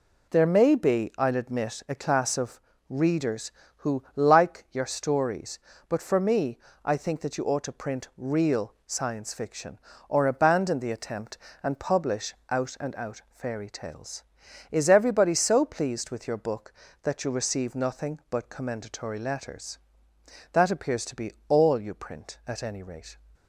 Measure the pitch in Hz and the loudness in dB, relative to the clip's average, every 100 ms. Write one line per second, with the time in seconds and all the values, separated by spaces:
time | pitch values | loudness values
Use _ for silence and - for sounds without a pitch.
0 | _ _ _ 165 165 190 262 285 156 120 | _ _ _ 4 6 6 6 6 4 2
1 | 110 - 131 127 117 123 110 - - 139 | 0 0 0 0 -2 -4 -4 -8 -10 -8
2 | - 135 127 - 120 - _ _ _ 131 | 0 2 2 -4 -4 -8 _ _ _ 0
3 | 165 170 131 110 - _ _ _ 147 135 | 0 2 -2 -6 -10 _ _ _ -4 -4
4 | - - 143 160 175 - _ 131 127 - | -6 2 8 8 8 -2 _ -6 -6 -4
5 | - 143 131 92 - - _ - _ 165 | -2 0 0 -4 -10 -16 _ -20 _ -6
6 | - 190 196 233 135 117 - _ - 147 | 0 0 2 2 0 -6 -20 _ -2 -2
7 | - 156 147 - - 143 - - 147 131 | -2 -4 -6 -4 -2 -2 -4 -8 -6 -6
8 | - - 131 151 160 120 104 _ _ - | -8 -10 -2 2 2 2 -2 _ _ -4
9 | 127 110 104 - 110 - - - - - | -4 -6 -12 -10 -10 -10 -14 -16 -20 -20
10 | - 143 139 131 156 175 190 147 120 113 | -2 2 2 4 4 4 2 -2 -2 -6
11 | - 110 110 - - - 139 135 - 185 | -8 -10 -10 -16 -20 -8 -6 -6 0 0
12 | 151 107 - - _ 127 127 - 139 - | 2 -4 -4 -12 _ -2 -2 -6 -10 -8
13 | 113 104 _ _ 127 110 101 - 90 73 | -10 -12 _ _ -8 -8 -10 -12 -14 -14
14 | - - _ _ - - - 160 151 196 | -16 -16 _ _ -20 -20 -4 0 6 6
15 | 240 214 180 165 - 233 294 - 143 117 | 6 2 2 2 4 2 2 -2 -4 -4
16 | - 120 - 113 117 110 - _ - _ | -8 -8 -6 -6 -4 -6 -8 _ -20 _
17 | 151 139 139 127 - 135 123 127 131 - | -6 -4 -4 -2 -2 -2 -4 -2 -4 -4
18 | 151 151 _ 120 - - 127 113 110 - | -8 -8 _ -6 -6 -8 -6 -6 -10 -10
19 | 117 107 123 139 - - - - _ _ | -8 -6 -6 -6 -8 -14 -14 -16 _ _
20 | _ _ - - - 165 180 196 - 120 | _ _ -20 -20 -2 2 2 2 -2 -4
21 | - - 110 - _ 147 160 127 104 92 | -4 -8 -10 -12 _ 6 6 2 -4 -10
22 | - 78 - - - 117 117 101 92 82 | -12 -12 -14 -16 -10 -8 -8 -10 -12 -14
23 | - - _ _ | -16 -20 _ _